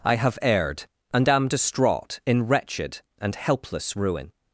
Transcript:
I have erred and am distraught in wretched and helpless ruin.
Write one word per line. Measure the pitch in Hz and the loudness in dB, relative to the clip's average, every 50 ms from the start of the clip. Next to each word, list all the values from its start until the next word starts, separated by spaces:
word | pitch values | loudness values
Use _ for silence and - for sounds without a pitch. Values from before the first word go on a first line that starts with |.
| - | 2
I | 113 120 | 0 0
have | 113 120 127 - - | 2 0 -2 -2 0
erred | - 127 110 95 80 71 73 - - _ _ _ _ _ - | 0 2 2 2 0 -2 -6 -10 -14 _ _ _ _ _ 0
and | 123 131 143 | 2 4 4
am | 139 135 135 | 4 2 2
distraught | 131 143 131 - - - - 131 113 82 60 - _ - - _ | 0 0 0 -2 -2 2 2 2 4 2 0 -4 _ -16 -6 _
in | 123 120 123 117 | 0 2 2 2
wretched | 113 139 127 - - - - 80 67 - - _ _ _ _ | 2 0 0 0 -6 -8 -6 -6 -6 -8 -14 _ _ _ _
and | 107 101 98 | -4 -4 -4
helpless | - - - 139 123 - - 92 76 - - - | -4 -2 -2 -2 -2 -2 -8 -8 -6 -6 -6 -4
ruin. | 104 101 95 87 73 67 82 _ _ _ _ | -2 -2 -2 -2 -4 -8 -12 _ _ _ _